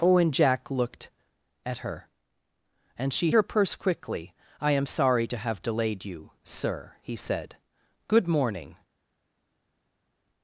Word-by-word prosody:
Owen 175 -2 +6
Jack 130 -1 +3
looked 125 -3 -3 0.5
at - - -5
her; - - -8 0.9
and 135 +2 -1
she 170 - +3
her 220 - +7
purse 200 -1 +1
quickly. 165 - -3 0.3
I 150 0 +3
am 140 -1 +3
sorry 130 -5 +2
to 120 - -3
have 110 -4 -4
delayed 110 -4 -2
you, 85 -6 -10
sir," - - -5
he - - -7
said. - - -5 0.5
Good 225 -1 +5
morning." 120 - -1
130 Hz, 125 wpm, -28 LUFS, 115-170 Hz, 0.9 s, her